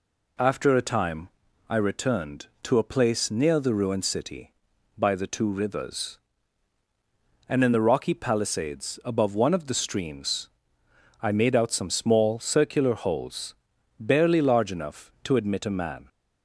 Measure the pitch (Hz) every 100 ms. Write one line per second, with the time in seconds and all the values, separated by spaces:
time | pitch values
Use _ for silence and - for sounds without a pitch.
0 | _ _ _ - 127 131 143 127 120 117
1 | 87 80 90 _ _ _ _ 113 101 -
2 | 131 110 73 73 - _ - 120 - 135
3 | 120 117 - 107 151 160 131 104 95 98
4 | - 82 - 65 - _ _ _ _ -
5 | 104 95 95 - 107 95 104 82 64 -
6 | - - _ _ _ _ _ _ _ _
7 | _ _ _ _ - 127 127 117 110 135
8 | - 170 127 107 101 - 78 71 - -
9 | - 117 107 101 127 185 143 120 - 104
10 | 82 69 69 - - _ _ _ _ _
11 | _ _ 110 104 123 123 117 - 90 -
12 | 117 110 110 117 - 151 147 151 131 107
13 | 98 76 64 - - _ _ _ _ _
14 | 110 139 170 170 139 120 101 87 73 -
15 | - _ - 127 101 98 110 95 85 65
16 | 64 _ _ _